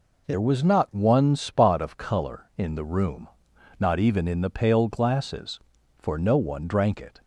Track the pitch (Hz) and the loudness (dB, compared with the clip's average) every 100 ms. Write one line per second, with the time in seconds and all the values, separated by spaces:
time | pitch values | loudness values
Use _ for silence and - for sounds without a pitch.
0 | _ _ - 82 113 131 165 196 - 101 | _ _ -6 -2 0 0 2 2 0 0
1 | 107 123 143 143 - - 110 85 - - | 4 6 4 2 -2 4 4 4 -4 -10
2 | - 101 69 - _ - 90 78 76 90 | -4 -4 -4 -10 _ -8 -6 -6 -4 -2
3 | 92 62 - _ _ _ - - 92 85 | -2 -6 -18 _ _ _ -20 -4 -2 2
4 | 113 98 85 87 95 - 113 113 113 - | 2 0 -2 -2 -4 0 2 2 0 -2
5 | 117 135 - - - - _ _ _ _ | -2 -2 -4 -12 -12 -16 _ _ _ _
6 | - 78 92 131 80 71 85 98 104 95 | -6 -2 0 0 0 -6 -2 0 0 -2
7 | - _ | -12 _